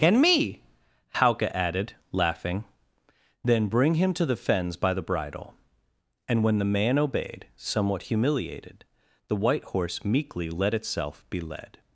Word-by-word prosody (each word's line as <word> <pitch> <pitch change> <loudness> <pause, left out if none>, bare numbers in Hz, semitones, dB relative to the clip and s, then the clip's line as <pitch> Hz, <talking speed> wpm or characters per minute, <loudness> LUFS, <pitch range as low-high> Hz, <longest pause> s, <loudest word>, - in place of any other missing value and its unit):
"And 180 +10 +7
me!" 315 - +5 0.5
Hauke - - +4
added, 95 +4 -2 0.2
laughing. 85 +5 -1 0.8
"Then 115 -3 +3
bring 130 +10 +3
him 185 +2 +2
to 170 - +1
the 130 - 0
fens 90 -6 -1
by 95 +2 +1
the 95 - -3
bridle." - - -5 0.7
And 115 -2 +2
when 110 -1 +3
the 100 0 +1
man 110 +7 +3
obeyed, 145 -2 -2
somewhat 100 -3 -1
humiliated, 125 +5 -2 0.4
the 105 - 0
white 120 +9 +1
horse 85 -2 -3
meekly 100 - -1
let 95 +6 0
itself 85 -9 -4
be 90 - -4
led. 80 -3 -10
105 Hz, 145 wpm, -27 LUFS, 90-130 Hz, 0.8 s, And